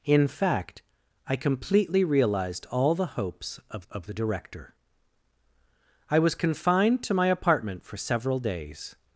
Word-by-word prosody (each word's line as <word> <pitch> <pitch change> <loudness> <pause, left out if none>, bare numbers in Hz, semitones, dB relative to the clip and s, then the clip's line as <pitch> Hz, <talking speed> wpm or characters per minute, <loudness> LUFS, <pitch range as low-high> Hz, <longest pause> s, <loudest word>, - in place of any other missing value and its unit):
In 145 -1 +5
fact, - - -2 0.5
I 135 - 0
completely 170 - +2
realized 105 - +1
all 135 +6 +2
the 185 0 -4
hopes 95 -3 -6
of 100 -5 -10
of 100 -1 -10
the 105 - -9
Director. 110 -4 -6 1.4
I 155 - +5
was 165 0 +4
confined 180 +9 +2
to 205 - -1
my 185 -1 +3
apartment 155 - +1
for - - -12
several 125 +5 -1
days. 80 -11 -7
135 Hz, 140 wpm, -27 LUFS, 105-170 Hz, 1.4 s, In